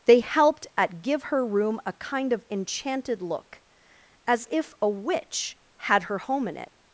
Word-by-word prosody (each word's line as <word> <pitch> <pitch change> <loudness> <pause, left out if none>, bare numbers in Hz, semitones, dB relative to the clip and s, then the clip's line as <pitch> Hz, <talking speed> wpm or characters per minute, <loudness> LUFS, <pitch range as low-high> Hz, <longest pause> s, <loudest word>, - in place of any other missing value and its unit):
They 235 +1 +11
helped 300 +5 +4
at 180 -3 +2
give 285 +2 0
her 270 -4 +1
room 215 +1 +1
a 190 - -2
kind 265 +3 -3
of 225 -4 0
enchanted 235 +3 -3
look, 175 - -7 0.6
as 240 -1 +2
if 320 -1 -2
a 210 - +4
witch 210 - -3 0.2
had 200 -1 +4
her 200 -2 -4
home 265 +5 -1
in - - -8
it. - - -12
235 Hz, 175 wpm, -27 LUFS, 205-270 Hz, 0.6 s, They